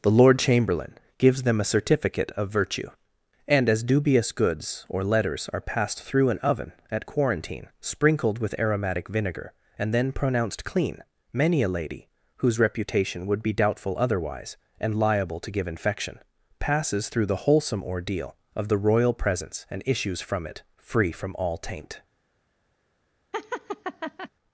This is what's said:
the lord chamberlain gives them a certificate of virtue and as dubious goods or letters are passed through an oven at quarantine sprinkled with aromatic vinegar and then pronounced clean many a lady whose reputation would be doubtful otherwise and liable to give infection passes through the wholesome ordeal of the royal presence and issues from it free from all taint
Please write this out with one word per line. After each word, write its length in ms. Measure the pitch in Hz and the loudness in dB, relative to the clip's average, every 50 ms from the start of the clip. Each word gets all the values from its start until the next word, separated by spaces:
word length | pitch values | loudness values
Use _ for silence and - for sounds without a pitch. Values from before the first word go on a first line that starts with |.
| - | 2
the 60 | 104 | 4
lord 300 | 107 117 127 131 131 127 | 6 8 8 8 8 6
chamberlain 580 | - - 123 120 117 95 90 76 65 - - - _ _ _ _ | 4 2 4 4 4 2 -2 -2 -4 -10 -16 -20 _ _ _ _
gives 240 | 127 131 131 135 127 | 4 4 4 4 0
them 180 | 123 113 107 | 0 0 0
a 40 | 101 | 0
certificate 680 | - - 107 - - 156 147 - 98 - - - - | 0 0 0 4 2 2 2 2 -4 -2 -2 -4 -4
of 180 | - - 107 98 | -4 -6 -6 -2
virtue 400 | 107 104 95 - - - - - - _ _ _ _ _ _ _ _ _ _ | 0 -2 0 0 -4 -8 -8 -10 -14 _ _ _ _ _ _ _ _ _ _
and 220 | - 143 139 123 117 | 2 2 4 4 4
as 140 | 110 110 117 | 2 2 2
dubious 480 | 120 131 147 143 147 135 117 110 - | 2 2 2 4 4 4 4 4 2
goods 560 | - - 113 92 80 76 - - - - - - | 0 2 2 2 2 -2 -6 -12 -12 -12 -12 -8
or 140 | - 95 98 | -6 -4 0
letters 440 | 98 110 110 101 87 71 - - - - | 2 2 2 0 0 -4 -6 -8 -6 -8
are 80 | 90 | -8
passed 400 | - - - 117 104 98 - - | -6 -4 -4 -4 -4 -4 -6 -10
through 300 | - - - 135 135 127 | -8 -2 2 2 2 2
an 80 | 107 - | 0 0
oven 320 | - 139 135 107 - - - _ _ _ | 0 -2 -2 -2 -6 -12 -12 _ _ _
at 160 | 110 110 - | -8 -8 -8
quarantine 640 | - - 143 143 131 101 80 - - - 58 - - _ _ | -4 -2 -2 0 0 -2 -4 -6 -10 -12 -12 -12 -18 _ _
sprinkled 580 | - - - _ 147 151 156 147 - 113 104 120 | -10 -10 -4 _ 2 2 2 2 0 -2 -2 -2
with 200 | 117 101 - - | -4 -6 -4 -2
aromatic 480 | 113 110 107 101 101 95 90 87 85 | -2 -2 -2 -2 -2 -4 -4 -4 -6
vinegar 460 | - 98 110 107 92 85 - - - _ _ _ _ _ | -4 -4 -2 -2 -2 -6 -8 -12 -14 _ _ _ _ _
and 160 | - 107 110 110 | -6 -4 0 0
then 200 | 120 127 135 135 | 0 0 0 -2
pronounced 500 | - 143 135 127 120 117 101 - - - | -2 0 0 0 0 -2 -2 -4 -10 -12
clean 360 | - - 185 160 95 65 - - _ _ _ _ _ - | -2 -2 0 0 0 -4 -8 -18 _ _ _ _ _ -2
many 280 | 120 147 170 180 147 | 0 2 2 4 2
a 60 | 110 | 2
lady 400 | 92 90 87 80 - - 78 - _ _ _ _ _ _ | 2 0 -2 -4 -6 -8 -12 -14 _ _ _ _ _ _
whose 200 | - - 123 110 | 0 2 2 4
reputation 680 | 117 113 107 _ - 101 - - 104 95 - - 90 90 | 4 2 2 _ -2 -6 0 2 0 0 0 -4 -8 -2
would 160 | 98 104 107 | -2 -2 0
be 100 | - 113 | 0 -2
doubtful 440 | 101 120 107 104 101 - - 98 95 | 0 2 2 2 0 -2 -4 -4 -2
otherwise 580 | - 120 123 110 92 82 73 69 60 50 - - _ _ _ _ _ | 0 0 0 0 0 -2 -4 -6 -8 -12 -14 -16 _ _ _ _ _
and 180 | - 110 104 | -4 -2 0
liable 420 | 107 107 107 107 101 95 82 82 82 | 2 2 2 2 2 0 -2 -4 -8
to 120 | - - | -8 -4
give 160 | 98 101 90 | -4 -4 -4
infection 520 | 87 82 - - 107 101 - - - - - _ _ _ _ _ _ _ _ | -4 -6 -2 -2 -4 -2 -2 -8 -10 -10 -14 _ _ _ _ _ _ _ _
passes 500 | - - 143 151 151 - - 101 104 - | -2 0 0 0 0 -2 -2 -2 -4 -2
through 160 | - 120 107 | 0 0 2
the 180 | 95 98 90 - | 2 0 0 4
wholesome 400 | 143 147 156 - - 113 101 - | 4 4 4 4 0 -6 -6 -4
ordeal 540 | - 92 90 90 101 98 85 69 - - _ _ _ _ | -4 -6 -4 -4 -4 -4 -4 -6 -8 -12 _ _ _ _
of 140 | 110 104 104 | -6 0 0
the 80 | 110 | 0
royal 340 | 101 101 107 110 117 120 123 | 2 4 4 4 6 4 2
presence 540 | 117 - - 104 92 - 90 - - - - _ | 2 2 0 0 0 -2 -6 -10 -12 -16 -12 _
and 140 | 101 101 - | -10 -6 -2
issues 360 | 131 127 - - 104 90 - | -2 -2 -2 -2 -4 -4 -6
from 240 | - - 101 90 82 | -6 -6 -6 -6 -6
it 160 | - - - _ _ _ | -8 -12 -14 _ _ _
free 340 | _ _ - - 117 104 85 | _ _ -2 0 2 2 2
from 240 | 78 - - 95 92 | 0 -6 -10 -8 -6
all 200 | - 92 87 82 | -4 -4 -4 -4
taint 420 | 85 - - 104 78 71 _ - - _ _ _ _ _ _ _ _ _ _ _ _ _ _ _ _ _ _ _ _ _ _ _ _ _ _ - - - - 453 349 _ - 403 _ _ 330 - _ 320 302 _ - 381 - _ _ _ _ | -6 -8 -8 -8 -10 -10 _ -18 -18 _ _ _ _ _ _ _ _ _ _ _ _ _ _ _ _ _ _ _ _ _ _ _ _ _ _ -10 -10 -8 -8 -10 -10 _ -12 -12 _ _ -12 -10 _ -12 -12 _ -14 -18 -18 _ _ _ _